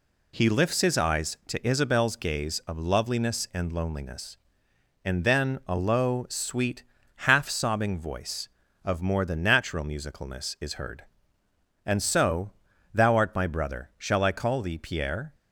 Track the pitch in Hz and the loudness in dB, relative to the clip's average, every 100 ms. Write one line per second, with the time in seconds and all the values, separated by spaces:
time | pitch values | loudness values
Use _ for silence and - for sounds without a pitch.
0 | _ _ _ - 113 107 170 - 185 135 | _ _ _ 2 4 6 2 2 2 2
1 | 80 78 78 - - - 113 131 139 120 | 2 2 -2 -10 -8 -4 0 0 2 2
2 | 117 - 87 76 76 - - 80 85 101 | 2 -2 -2 -2 -4 -6 -6 -4 2 2
3 | 113 120 117 113 - 90 87 82 82 76 | 2 0 0 -2 -6 -4 -4 -2 -4 -6
4 | 65 64 - - _ _ _ _ _ _ | -8 -12 -14 -18 _ _ _ _ _ _
5 | 95 90 87 135 135 131 - 90 92 120 | -2 2 4 4 2 -4 -4 -2 2 2
6 | 127 123 - - - 120 123 120 - _ | 2 -2 -6 -8 -4 -2 -2 -4 -18 _
7 | _ - - 139 139 - 120 107 104 90 | _ -4 4 4 4 -2 0 0 0 -2
8 | 80 64 73 - - _ _ _ 98 87 | -6 -8 -8 -10 -10 _ _ _ -4 -2
9 | 92 98 87 80 95 123 - 87 76 73 | 2 2 2 0 4 2 2 -6 -6 -6
10 | 73 - 67 64 - - 73 - 64 57 | -8 -10 -12 -10 -10 -8 -10 -8 -10 -12
11 | - _ _ _ _ _ _ _ - 101 | -20 _ _ _ _ _ _ _ -2 0
12 | - 175 117 82 101 _ _ _ _ 107 | 2 2 2 2 -4 _ _ _ _ 4
13 | 117 113 107 92 92 78 73 62 - _ | 4 6 2 0 -2 -2 -4 -6 -12 _
14 | - 104 98 95 117 135 95 82 - 80 | -2 2 2 0 -2 -2 -4 -6 -6 -4
15 | 69 90 151 _ _ | -2 -4 -8 _ _